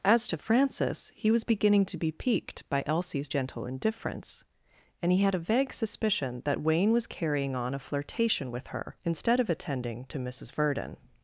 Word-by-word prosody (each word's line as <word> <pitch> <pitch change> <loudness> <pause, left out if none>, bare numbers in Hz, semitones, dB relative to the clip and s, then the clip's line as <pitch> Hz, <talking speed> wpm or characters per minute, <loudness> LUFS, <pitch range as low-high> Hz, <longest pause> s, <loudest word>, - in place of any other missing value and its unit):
As 230 +4 +6
to 165 - +1
Francis, 245 - +1
he 215 - 0
was 225 0 +4
beginning 210 -3 +4
to - - -4
be 160 -2 -1
piqued 235 +9 -2
by 140 -1 +1
Elsie's 155 -3 +1
gentle 135 -2 -3
indifference, 175 - -4 0.6
and 175 +1 +2
he 185 +2 +4
had 195 -1 +3
a 170 -2 -3
vague 260 +4 +2
suspicion 205 - 0
that 145 - 0
Wayne 170 +8 +3
was 235 -1 +3
carrying 145 -4 -2
on 125 +1 -2
a 140 - -4
flirtation 145 - -1
with 120 +2 -7
her - - -7
instead 230 +9 +3
of 225 - -4
attending 130 -8 -3
to 145 - -6
Missus 125 0 -4
Verdon. 150 -2 -1
165 Hz, 180 wpm, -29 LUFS, 140-220 Hz, 0.6 s, As